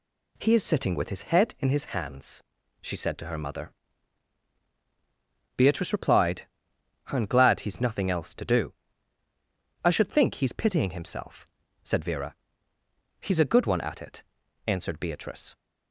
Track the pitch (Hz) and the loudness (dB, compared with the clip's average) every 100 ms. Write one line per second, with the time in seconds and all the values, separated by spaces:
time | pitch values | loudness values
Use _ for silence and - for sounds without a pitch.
0 | _ _ _ _ - 226 - 143 95 82 | _ _ _ _ 2 4 4 2 2 0
1 | 76 98 - 170 226 - 135 143 - 95 | -2 -4 2 2 2 0 0 0 -2 -6
2 | 71 67 - - _ _ _ _ - 95 | -6 -8 -6 -6 _ _ _ _ -8 -4
3 | 87 78 82 80 73 71 76 _ _ _ | -2 -4 -6 -6 -6 -6 -10 _ _ _
4 | _ _ _ _ _ _ _ _ _ _ | _ _ _ _ _ _ _ _ _ _
5 | _ _ _ _ _ - 127 - 180 - | _ _ _ _ _ 2 4 4 -4 -2
6 | - 113 87 90 - _ _ _ _ _ | 4 4 4 -2 -10 _ _ _ _ _
7 | - 135 107 123 127 98 104 - 120 107 | -6 -4 2 4 6 4 -2 -2 -2 0
8 | 92 90 82 - - 120 73 _ _ _ | -2 -2 -4 -10 0 0 0 _ _ _
9 | _ _ _ _ _ _ _ _ 175 175 | _ _ _ _ _ _ _ _ 0 2
10 | 190 - 220 - 131 - 220 170 95 87 | 2 4 2 2 -2 0 0 0 -2 -4
11 | 82 - - - - _ _ _ - 92 | -6 -6 -8 -18 -20 _ _ _ -2 0
12 | 80 76 71 _ _ _ _ _ _ _ | 0 -4 -6 _ _ _ _ _ _ _
13 | _ _ - 165 147 240 117 87 76 - | _ _ -2 0 4 4 4 -2 -2 -8
14 | 76 - _ _ _ _ - 95 - 78 | -12 -14 _ _ _ _ -2 -2 -2 -4
15 | 85 73 - - - - _ _ _ | -6 -6 -8 -8 -8 -10 _ _ _